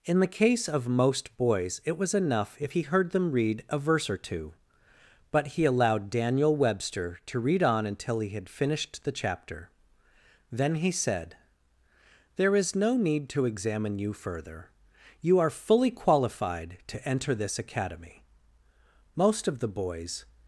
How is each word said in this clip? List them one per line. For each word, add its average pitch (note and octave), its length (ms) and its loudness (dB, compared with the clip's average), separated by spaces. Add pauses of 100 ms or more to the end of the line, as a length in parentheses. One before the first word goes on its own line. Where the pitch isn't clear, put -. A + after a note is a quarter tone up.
In F3 140 2
the F#3 80 4
case A#3 400 2
of C#3+ 200 -2
most B2+ 500 2
boys G2+ 480 0
it D#3+ 100 -2
was F#3 200 -2
enough C3+ 440 0
if C#3+ 140 -6
he F3 120 0
heard E3+ 280 0
them F3+ 220 0
read A2 360 0
a D3 80 -2
verse D3 320 0
or G2 80 -2
two. D#2+ 360 -8 (800)
But C#3+ 180 0
he D#3+ 160 0
allowed A2+ 460 2
Daniel C3 440 2
Webster G2+ 720 -2
to B2+ 120 -6
read D#3+ 240 2
on A2+ 220 2
until A2 360 -4
he G#2 80 -4
had G2 200 -10
finished - 540 -4
the C#3+ 80 -4
chapter. - 600 -8 (800)
Then C#3+ 260 0
he F3 160 0
said: F2 420 -4 (1000)
"There G3 180 4
is G3 220 2
no A3 180 2
need D3+ 360 0
to C#3 140 2
examine G#2+ 540 -2
you G#2 140 -4
further. E2 580 -10 (500)
You F3+ 200 4
are D#3+ 100 2
fully A#3+ 400 2
qualified F#2 840 0 (100)
to - 220 -8
enter C3 260 -2
this G#2 240 -4
academy." E2+ 640 -8 (960)
Most G#3 320 2
of C3+ 100 -4
the A#2+ 100 -2
boys F2+ 560 -6 (220)